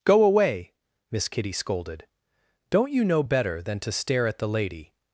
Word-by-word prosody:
"Go 205 +3 +8
away!" 195 - +3 0.4
Miss - - -1
Kitty 100 -4 -5
scolded. 85 -3 -5 0.6
"Don't 230 +10 +3
you 255 -4 +2
know 165 -7 +3
better 125 - -1
than 105 +2 -6
to 110 - -6
stare 125 +4 0
at 110 - -3
the 110 - -3
lady?" 95 -8 -5
115 Hz, 175 wpm, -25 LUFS, -, 0.6 s, Go